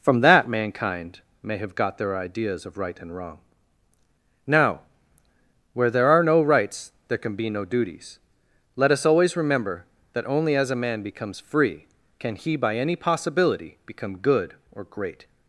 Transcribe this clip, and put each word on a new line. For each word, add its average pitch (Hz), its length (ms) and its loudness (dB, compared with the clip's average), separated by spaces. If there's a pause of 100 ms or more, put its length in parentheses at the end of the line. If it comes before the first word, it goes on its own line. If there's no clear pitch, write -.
From 127 200 4
that 147 280 6
mankind 98 680 -6 (240)
may 107 140 -6
have 98 180 -10
got 101 240 -2
their 98 180 -4
ideas 95 480 -6
of 95 140 -12
right 90 220 -6
and 82 140 -14
wrong. 85 260 -12 (1040)
Now, 139 340 2 (960)
where 120 160 2
there 123 180 2
are 165 160 6
no 160 180 6
rights 139 500 0 (160)
there 117 100 -2
can 107 180 -6
be 113 140 -4
no 104 160 -4
duties. 92 540 -4 (580)
Let 135 140 4
us 139 120 2
always 170 320 4
remember 120 480 -2 (300)
that 120 120 -4
only 147 300 0
as 135 140 0
a 131 60 -2
man 120 260 -4
becomes 101 380 -10
free 120 480 0 (300)
can 113 180 -6
he 160 200 -4
by 117 220 -2
any 156 180 -2
possibility 151 800 -2 (100)
become 98 340 -10
good 104 340 0 (180)
or 101 120 -14
great. 92 420 -10 (240)